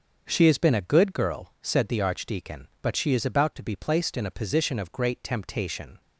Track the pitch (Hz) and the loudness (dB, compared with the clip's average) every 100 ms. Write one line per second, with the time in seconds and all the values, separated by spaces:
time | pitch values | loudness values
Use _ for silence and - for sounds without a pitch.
0 | _ _ - - 165 151 160 113 92 156 | _ _ -8 4 6 6 4 2 4 4
1 | 196 - 92 76 90 _ - 147 110 113 | 4 0 -2 -2 -12 _ -2 -2 0 0
2 | 95 90 - 101 - 73 67 _ 120 - | 0 -2 -6 -6 -6 -14 -14 _ -4 -2
3 | 151 127 123 120 151 - 110 101 - 160 | 0 0 2 0 0 -2 -8 -6 0 0
4 | - 135 101 - 101 147 - 117 92 - | 0 -4 -6 -4 0 0 0 -4 -6 -2
5 | 123 127 - 117 - - 92 - 67 - | -2 -2 -6 -6 -4 -4 -4 -6 -12 -18
6 | _ | _